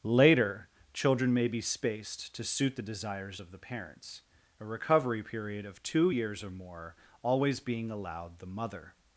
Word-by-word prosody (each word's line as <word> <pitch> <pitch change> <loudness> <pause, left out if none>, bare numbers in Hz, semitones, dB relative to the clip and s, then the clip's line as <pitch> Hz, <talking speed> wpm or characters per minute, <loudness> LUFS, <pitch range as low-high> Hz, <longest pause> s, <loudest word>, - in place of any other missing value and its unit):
Later 115 -3 +6 0.2
children 130 - +3
may 120 -1 +4
be 115 -1 -4
spaced 105 -1 -3
to - - -8
suit 135 -1 +1
the 125 - -6
desires 100 -3 -7
of 95 -3 -15
the 95 - -16
parents, 120 -4 -11 0.4
a - - -14
recovery 115 +1 +2
period 105 -1 -8
of 100 -1 -15
two 165 +3 +3
years 110 - -2
or 100 - -10
more 85 -3 -14 0.3
always 130 +1 +2
being 115 -4 -4
allowed 85 -4 -9
the 95 - -16
mother. 100 +2 -9
110 Hz, 165 wpm, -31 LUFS, 100-125 Hz, 0.4 s, Later